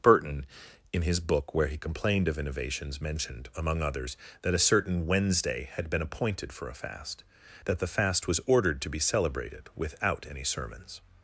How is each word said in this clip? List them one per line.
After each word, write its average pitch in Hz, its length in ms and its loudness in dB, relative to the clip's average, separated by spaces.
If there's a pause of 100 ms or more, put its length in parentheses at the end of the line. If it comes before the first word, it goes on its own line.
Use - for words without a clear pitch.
Burton, 76 460 6 (440)
in 87 120 0
his 87 160 2
book 82 340 0
where 78 140 2
he 73 100 -6
complained 95 500 0
of 76 120 0
innovations 69 600 -6
mentioned, 76 560 -6
among 80 260 0
others, 67 360 -4 (240)
that 92 120 2
a 90 60 4
certain 90 460 4
Wednesday 85 680 2
had 78 160 -6
been 82 120 0
appointed 104 500 -4
for - 160 -10
a 60 80 -12
fast, - 520 -12 (400)
that 92 160 0
the 90 80 0
fast 98 400 0
was 85 180 0
ordered 95 360 4
to 78 80 -4
be 69 80 -4
celebrated 65 760 -2
without - 540 -4
any 69 160 -10
sermons. - 560 -8 (220)